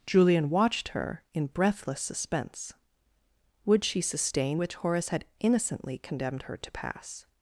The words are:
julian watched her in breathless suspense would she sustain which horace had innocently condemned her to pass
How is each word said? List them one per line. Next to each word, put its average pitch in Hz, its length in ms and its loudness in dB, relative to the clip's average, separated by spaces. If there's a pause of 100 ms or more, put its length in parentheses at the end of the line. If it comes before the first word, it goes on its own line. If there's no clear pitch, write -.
julian 175 440 6
watched 202 400 2
her - 340 -6 (100)
in 151 140 0
breathless 180 540 0
suspense - 720 -6 (920)
would 208 180 6
she - 180 -2
sustain 151 600 -2
which 175 180 -4
horace 170 340 -2
had 165 140 -2 (160)
innocently 214 580 0
condemned 131 460 -6
her - 120 -8
to - 160 -14
pass - 540 -10 (160)